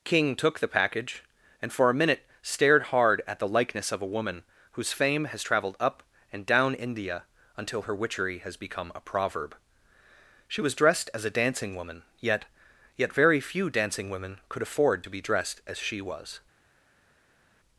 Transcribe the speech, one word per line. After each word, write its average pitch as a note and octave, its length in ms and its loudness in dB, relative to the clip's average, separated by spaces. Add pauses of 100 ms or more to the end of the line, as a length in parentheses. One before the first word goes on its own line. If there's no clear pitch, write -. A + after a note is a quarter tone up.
King D3+ 320 2
took D#3 240 0
the - 100 0
package A2+ 560 -2 (380)
and A#2 100 -8
for B2+ 180 6
a A#2+ 40 2
minute D3+ 320 2 (160)
stared C#3+ 420 4
hard A#2 440 4
at G#2 100 -8
the G#2 100 -2
likeness A2 440 0
of G2 100 -4
a G2 100 -4
woman G2+ 320 -4 (280)
whose - 220 -4
fame C#3+ 320 2
has A#2 180 -10
traveled G2 360 0
up B2+ 220 -2 (300)
and G2+ 140 -10
down C3 280 4
India, G#2+ 500 -6 (340)
until G#2 240 -6
her G#2+ 140 -4
witchery F#2+ 420 -4
has F2+ 180 -12
become F2+ 400 -10
a - 60 -12
proverb. F#2 520 -2 (920)
She - 140 -4
was C#3+ 120 2
dressed D#3 400 4
as A2 120 -6
a G#2+ 40 0
dancing A#2 460 0
woman, E2+ 280 -10 (160)
yet G#2+ 260 0 (500)
yet B2+ 160 0
very D3 300 6
few F3+ 280 -4
dancing G#2+ 400 -2
women F#2+ 280 -8 (100)
could A#2+ 140 -8
afford G#2+ 420 2
to F#2 80 -16
be F#2+ 120 -10
dressed F#2 440 -2
as F#2+ 140 -10
she G#2 220 -6
was. F#2 400 -10 (1400)